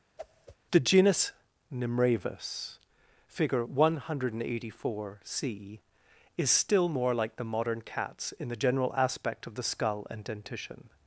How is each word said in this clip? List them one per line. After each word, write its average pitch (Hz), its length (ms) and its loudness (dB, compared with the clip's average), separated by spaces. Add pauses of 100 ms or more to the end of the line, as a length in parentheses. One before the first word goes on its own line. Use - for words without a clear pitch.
(720)
The 170 60 6
genus 190 540 6 (420)
Nimravus 120 1040 0 (500)
(Figure 127 360 0
one 147 360 4
hundred 127 440 -4
eighty 117 420 -6
four, 104 420 -4
C) 107 560 -8 (560)
is 143 140 0
still 185 360 4
more 127 260 2
like 113 220 0
the - 80 -8
modern 113 380 -2
cats - 580 -8
in - 80 -6
the 120 80 -6
general 127 400 2
aspect 127 500 -2
of 110 100 -12
the 120 80 -6
skull 107 460 -4
and 110 140 -12
dentition. - 640 -10 (200)